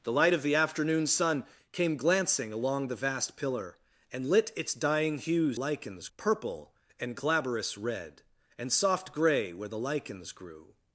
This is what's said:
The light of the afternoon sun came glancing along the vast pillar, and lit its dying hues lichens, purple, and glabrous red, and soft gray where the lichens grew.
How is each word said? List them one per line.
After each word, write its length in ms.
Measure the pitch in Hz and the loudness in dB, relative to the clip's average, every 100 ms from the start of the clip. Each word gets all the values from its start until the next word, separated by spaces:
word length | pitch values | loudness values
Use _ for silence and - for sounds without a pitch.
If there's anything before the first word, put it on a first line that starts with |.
The 80 | - | 0
light 220 | 127 170 | 4 4
of 120 | 170 | 4
the 120 | 143 147 | 4 2
afternoon 520 | 156 - 151 160 151 | 2 0 2 2 2
sun 360 | - 165 147 - - _ | 2 2 0 -4 -18 _
came 240 | - 175 147 | -2 0 2
glancing 560 | 143 190 180 - 110 | 2 4 2 -2 -2
along 340 | 110 131 139 135 | -2 0 0 -2
the 80 | 113 | -2
vast 400 | 135 131 - - | -2 -2 -6 -4
pillar, 400 | 139 123 92 - _ _ _ | -4 -2 -6 -12 _ _ _
and 160 | 131 131 | -6 4
lit 200 | 202 220 - | 4 4 -6
its 180 | 156 | -6
dying 440 | 123 151 156 156 147 | -2 0 2 0 -2
hues 420 | 156 170 156 | 0 2 2
lichens, 520 | 113 139 147 - 92 - - | 0 -4 -4 -8 -12 -14 -2
purple, 560 | 208 208 110 82 73 _ _ - | 0 0 0 -6 -12 _ _ -10
and 160 | 123 117 | -8 -2
glabrous 600 | 147 160 131 117 110 101 | 0 2 0 -2 -4 -4
red, 460 | 113 107 82 - _ _ _ - | -4 -4 -8 -14 _ _ _ -10
and 160 | 127 | -2
soft 400 | - 196 185 - | 2 2 0 -2
gray 400 | 147 160 139 98 | 2 4 4 0
where 160 | 87 101 | -6 -6
the 100 | 110 | -4
lichens 520 | 127 151 - 98 87 | -2 -4 -4 -10 -10
grew. 460 | - 90 78 - _ _ | -12 -14 -14 -18 _ _